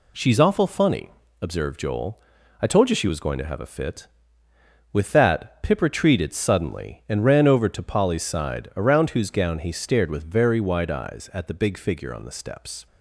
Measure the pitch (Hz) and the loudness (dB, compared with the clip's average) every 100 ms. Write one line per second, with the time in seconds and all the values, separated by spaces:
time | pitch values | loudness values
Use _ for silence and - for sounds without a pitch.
0 | _ - 135 113 170 196 190 - 196 60 | _ -2 2 4 4 4 -2 2 0 0
1 | - _ _ _ 87 85 73 69 71 60 | -8 _ _ _ -6 -4 -4 -4 -6 -4
2 | 76 - _ _ _ _ 113 190 254 226 | -6 -10 _ _ _ _ 2 4 4 2
3 | 98 78 78 67 71 69 60 - 67 - | -2 -2 -4 -4 -6 -10 -10 -8 -8 -10
4 | - _ _ _ _ _ _ _ _ 107 | -20 _ _ _ _ _ _ _ _ -4
5 | 101 151 113 80 - _ - 208 160 - | 2 4 6 2 -4 _ -2 0 0 2
6 | 160 117 76 - - 95 78 50 50 - | 4 4 2 -2 0 2 0 -8 -12 -16
7 | - 104 120 143 147 131 107 - - 110 | -4 0 4 6 6 4 2 -2 -4 -2
8 | 95 85 - 85 71 60 - - 110 151 | 0 -2 -4 -4 -4 -6 -8 -2 2 4
9 | 160 - 98 - 87 80 85 - - 123 | 2 -2 -2 0 -2 -2 -6 -8 0 0
10 | 82 76 80 107 120 117 95 87 82 71 | 0 -4 -2 2 2 2 0 -2 -2 -4
11 | 50 - - 95 - 80 107 92 - 80 | -8 -14 -10 -10 -8 -2 -2 -2 -6 -4
12 | 65 57 55 - - - - - - _ | -8 -10 -12 -14 -14 -14 -14 -18 -18 _